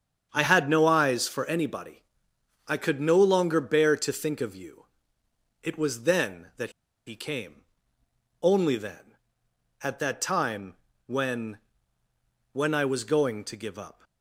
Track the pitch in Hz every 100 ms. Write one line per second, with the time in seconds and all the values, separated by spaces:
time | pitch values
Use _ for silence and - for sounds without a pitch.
0 | _ _ _ 143 147 180 139 156 160 160
1 | 143 123 - - 127 165 139 98 85 -
2 | _ _ _ _ _ _ - 147 - 139
3 | 151 175 196 185 175 165 123 151 156 147
4 | - - 156 147 117 95 85 - _ _
5 | _ _ _ _ _ _ 165 160 151 120
6 | 127 180 117 87 85 - 117 - _ _
7 | - 107 - 139 87 73 _ _ _ _
8 | _ _ _ _ 170 196 165 120 101 85
9 | - _ _ _ _ _ _ _ 139 131
10 | 143 127 - 185 131 104 95 - _ _
11 | - 127 131 120 113 101 _ _ _ _
12 | _ _ _ _ _ 127 151 151 139 131
13 | 110 151 139 107 104 107 107 95 92 -
14 | _ _